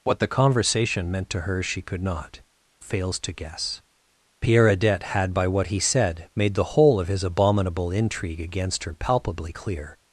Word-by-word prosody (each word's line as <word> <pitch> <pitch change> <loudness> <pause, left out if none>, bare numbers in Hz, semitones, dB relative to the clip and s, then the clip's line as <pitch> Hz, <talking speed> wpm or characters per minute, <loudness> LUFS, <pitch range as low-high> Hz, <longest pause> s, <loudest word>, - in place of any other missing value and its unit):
What - - 0
the - - +2
conversation 115 -7 +2
meant 95 +1 -5
to 95 - -3
her 95 0 -3
she 90 +3 -3
could 95 0 -8
not 90 -5 -6 0.4
fails 95 -1 -4
to - - -6
guess. - - -6 0.6
Pierre 115 -1 +6
Adet 100 -2 +3
had 95 -2 -1
by 95 -1 +1
what 95 0 0
he 100 -2 -3
said 85 -1 +2
made 105 -2 0
the - - -1
whole 150 -7 +7
of 90 - -3
his 100 -1 -2
abominable 95 -1 +1
intrigue 95 -5 -3
against 95 +3 -4
her - - -8
palpably 85 -5 -2
clear. 75 -2 -9
95 Hz, 180 wpm, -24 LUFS, 90-105 Hz, 0.6 s, whole